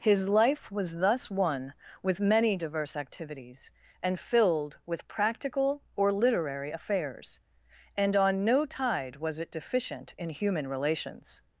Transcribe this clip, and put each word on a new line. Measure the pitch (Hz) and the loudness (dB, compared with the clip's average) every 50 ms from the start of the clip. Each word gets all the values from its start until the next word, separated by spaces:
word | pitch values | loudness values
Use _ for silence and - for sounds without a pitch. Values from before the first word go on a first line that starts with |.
His | - 220 202 190 190 | 4 4 4 4 2
life | 190 202 214 226 254 294 - - - | 2 4 4 4 4 2 0 -6 -8
was | 196 208 190 165 165 | -4 -4 -4 -4 -2
thus | 170 180 196 240 254 - - | 2 2 2 2 2 0 -2
one | 196 190 190 165 143 131 131 135 - _ - - - - | 0 0 2 2 0 -2 -6 -8 -12 _ -20 -20 -20 -4
with | - 190 180 190 | -2 -2 0 2
many | 202 196 214 226 226 226 202 | 2 4 4 4 4 2 2
diverse | 175 165 151 151 160 151 - - | 0 -4 -4 -2 -4 -4 -2 -4
activities, | 151 139 - - - 165 147 151 139 123 123 127 - - - _ _ _ - _ _ | -6 -6 -6 -8 -10 -8 -8 -8 -12 -12 -14 -14 -14 -16 -16 _ _ _ -20 _ _
and | - 185 185 180 | -2 -2 -2 -2
filled | - - 240 233 220 185 165 156 147 147 - - _ | -2 2 4 6 6 6 4 2 -2 -4 -10 -14 _
with | - 170 165 - | -6 -6 -6 -6
practical | - - - 208 220 233 - - 269 - 277 269 269 285 285 _ _ _ | -10 -2 0 0 0 0 -2 -6 -4 0 0 0 0 0 -2 _ _ _
or | - 196 202 | 2 2 2
literary | 202 196 226 254 240 180 160 143 139 139 139 147 | 4 4 2 2 2 2 0 -2 -4 -4 -6 -6
affairs; | 151 - - - 208 185 156 139 117 - - - - - _ _ _ _ _ _ - - - _ _ | -6 -8 -4 -2 -2 -2 -2 -4 -6 -8 -10 -12 -12 -12 _ _ _ _ _ _ -20 -20 -20 _ _
and | - 202 202 196 | 0 0 2 4
on | 202 196 196 190 190 196 | 4 4 4 4 2 2
no | 214 247 285 302 | 4 4 2 2
tide | 285 - - 269 247 196 151 135 131 123 | 0 -4 -2 -2 0 0 -2 -4 -6 -8
was | 139 156 160 151 156 | -4 -4 -4 -4 -4
it | 165 - | -8 -6
deficient | - 160 - - - 254 - - 147 123 131 - - | -6 -10 -6 -2 -2 -2 -2 -2 -8 -8 -10 -14 -10
in | - 170 165 | -8 -8 -8
human | 151 - 208 202 190 160 139 | -4 -2 0 0 0 0 -2
relations. | 135 135 131 139 151 160 - - - - - - - - - _ _ _ _ | -2 -4 0 0 0 0 0 -4 -8 -10 -12 -8 -8 -8 -8 _ _ _ _